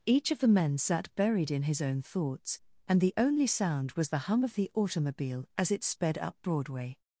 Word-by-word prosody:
Each 275 +7 +4
of 315 - -1
the 260 - +3
men 170 -10 +5
sat 165 +3 0
buried 200 -7 +2
in 140 -1 -1
his 150 +1 -1
own 135 -2 -1
thoughts, 140 -2 -4 0.3
and 185 -1 +5
the 185 +1 +3
only 280 +5 +4
sound 160 - 0
was 160 +1 -2
the 150 -4 -2
hum 230 +4 +3
of 255 -3 -3
the 200 -2 -1
automobile 145 -10 -2
as 185 -1 +1
it 200 - 0
sped 165 -3 0
up - - -6
Broadway. 135 -6 -4
170 Hz, 210 wpm, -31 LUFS, 140-205 Hz, 0.3 s, men